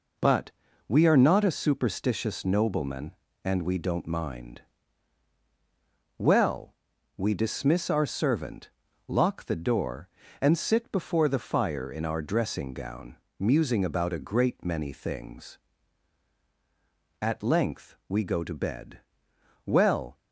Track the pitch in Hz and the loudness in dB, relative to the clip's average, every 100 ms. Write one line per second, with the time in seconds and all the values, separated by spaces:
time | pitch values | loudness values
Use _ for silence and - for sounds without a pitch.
0 | _ _ 139 117 - _ _ _ - 131 | _ _ 2 2 -2 _ _ _ 0 4
1 | 165 151 135 196 202 - 156 135 117 - | 6 8 6 6 2 0 -2 0 0 0
2 | 131 113 110 - 95 101 110 90 69 67 | -4 -2 -4 -4 0 2 2 0 -4 -6
3 | 80 - _ _ 95 95 85 92 90 85 | -8 -12 _ _ -2 0 0 0 0 -2
4 | 78 82 78 62 60 60 _ _ _ _ | -2 -4 -4 -8 -12 -16 _ _ _ _
5 | _ _ _ _ _ _ _ _ _ _ | _ _ _ _ _ _ _ _ _ _
6 | _ _ 107 214 165 62 53 _ _ _ | _ _ 4 4 4 -2 -10 _ _ _
7 | _ - 101 98 110 - 135 175 - 151 | _ -2 0 2 -2 0 2 2 0 -2
8 | 151 - 147 110 67 55 - _ _ _ | -2 -2 0 0 -4 -10 -18 _ _ _
9 | - 98 180 - - 92 87 113 65 64 | -2 2 2 -2 -4 -2 0 0 0 -6
10 | 90 _ - - 143 165 - 233 _ 185 | -14 _ -20 0 2 2 2 -2 _ -6
11 | - 165 151 127 - 143 98 71 65 73 | -2 0 2 0 -2 0 0 -2 -6 -4
12 | 80 80 78 107 113 - 67 65 60 60 | -2 -2 -2 -2 -2 -4 -6 -8 -10 -10
13 | 60 - _ _ 101 151 143 113 92 87 | -14 -18 _ _ 2 2 2 0 0 0
14 | 87 85 67 110 127 - 87 80 73 69 | -2 -4 -2 0 0 -2 -4 -2 -4 -6
15 | - 67 58 60 - - _ _ _ _ | -8 -8 -10 -14 -18 -20 _ _ _ _
16 | _ _ _ _ _ _ _ _ _ _ | _ _ _ _ _ _ _ _ _ _
17 | _ _ 113 - 110 170 101 73 - - | _ _ -4 -2 0 0 0 -4 -16 -20
18 | _ 104 92 90 85 76 87 60 57 52 | _ -4 0 -2 -4 -4 -4 -6 -14 -20
19 | _ _ _ _ _ _ - 139 208 107 | _ _ _ _ _ _ 0 2 4 0
20 | 62 - _ | -4 -16 _